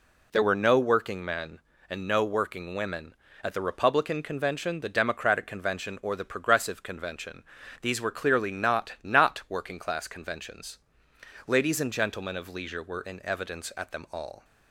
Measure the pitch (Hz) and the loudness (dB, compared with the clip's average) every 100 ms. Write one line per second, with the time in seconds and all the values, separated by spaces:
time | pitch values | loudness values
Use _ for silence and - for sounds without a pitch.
0 | _ _ _ 110 104 101 110 127 120 113 | _ _ _ 2 4 4 6 6 6 4
1 | - 95 90 85 80 85 _ _ _ 92 | 2 -8 -4 -6 -6 -14 _ _ _ -8
2 | 95 107 107 107 101 95 87 95 104 85 | 0 2 2 0 -2 -4 -8 -4 -4 -6
3 | 80 _ _ - 101 98 92 - 127 143 | -10 _ _ -8 -4 -2 -2 4 4 4
4 | 151 151 151 147 143 147 175 170 117 104 | 0 -6 -4 -2 -2 -2 -6 -4 -2 2
5 | 113 117 117 104 - 101 95 92 - 95 | 2 2 2 2 0 -4 -2 -2 -6 -6
6 | 104 98 95 92 98 117 - 87 - 87 | -4 -4 -4 -4 4 4 4 -6 -8 -8
7 | 85 78 - - - - - - 120 117 | -8 -8 -12 -14 -20 -20 -18 -4 -2 0
8 | 113 - 147 127 104 95 113 117 - - | -2 2 4 4 4 2 2 2 0 -14
9 | 92 131 156 - - 92 - 92 - 80 | 4 6 6 2 -6 -6 -6 -8 -4 -4
10 | - 87 85 80 - - - - _ _ | -6 -12 -10 -10 -10 -14 -16 -18 _ _
11 | _ _ - - - 127 147 147 135 117 | _ _ -20 -18 2 2 2 0 -2 0
12 | 107 101 95 92 87 90 90 85 85 90 | 0 -2 -6 -6 -8 -8 -6 -8 -6 -8
13 | 95 95 95 95 92 82 - - 90 78 | -8 -10 -4 -4 -4 -8 -8 -10 -8 -10
14 | - 82 76 - _ _ _ | -8 -10 -10 -12 _ _ _